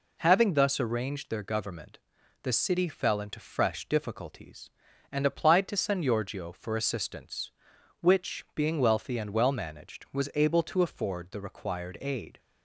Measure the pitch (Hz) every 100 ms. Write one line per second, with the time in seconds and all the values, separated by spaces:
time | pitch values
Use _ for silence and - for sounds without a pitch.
0 | _ _ 165 190 226 143 139 - 117 120
1 | 131 143 - 110 98 107 101 85 78 -
2 | _ _ _ _ 135 - - 180 180 -
3 | 120 104 104 - - - 101 - - 151
4 | 127 - 85 - 82 85 - _ _ _
5 | _ 139 139 - 156 175 190 196 - 196
6 | 143 110 104 98 85 - - 110 - 113
7 | - 78 67 - - _ _ _ _ _
8 | 170 185 - - - - 151 160 120 110
9 | - 120 107 104 127 117 80 78 - -
10 | - 135 139 147 151 170 165 185 175 -
11 | 104 90 87 104 95 - 107 90 90 90
12 | 139 131 80 - _ _